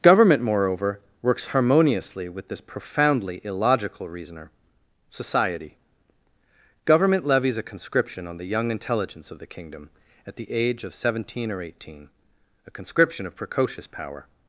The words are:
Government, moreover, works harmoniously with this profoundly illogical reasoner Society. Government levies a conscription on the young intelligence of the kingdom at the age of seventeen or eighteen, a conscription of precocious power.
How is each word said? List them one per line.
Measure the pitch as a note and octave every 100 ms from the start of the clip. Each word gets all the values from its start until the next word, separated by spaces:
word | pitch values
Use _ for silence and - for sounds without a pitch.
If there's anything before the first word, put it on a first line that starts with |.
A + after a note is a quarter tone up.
Government, | F3 F#3+ G#3+ C#3+
moreover, | A#2 G#2 G2 F2+ G2+ G2+ _ _
works | B2 B2 -
harmoniously | C3+ B2 C#3+ D#3+ G2+ - F#2+ F2+
with | F#2 -
this | G2
profoundly | - G#2 - - D3 C3+ F#2+ F2+
illogical | G#2 F#2+ A2+ B2+ G#2 - F2+
reasoner | F2 D#2+ E2 D#2+ _ _ _ _ _ _
Society. | - - C3+ G#2 E2+ D#2 _ _ _ _ _ _ _ _ _ _ _ -
Government | D#3+ F#3+ F#3+ C#3+
levies | C3+ C3 A2+
a |
conscription | - G2 - C3 - - F2
on | E2+
the | F#2
young | G#2+ A#2
intelligence | A2 - A#2 F#2+ E2 -
of | D#2+
the | -
kingdom | - E2 D2+ D2+ _ _ _ -
at | -
the | A2
age | A#2 A#2+ A#2 -
of |
seventeen | - B2 A2 G#2+ B2 A#2
or | F#2+
eighteen, | E2+ _ - D2+ D2 _ _ _ _ _ -
a |
conscription | - F#2 - E3 - F#2
of | -
precocious | G#2 - B2+ - -
power. | - D2 C#2+ - _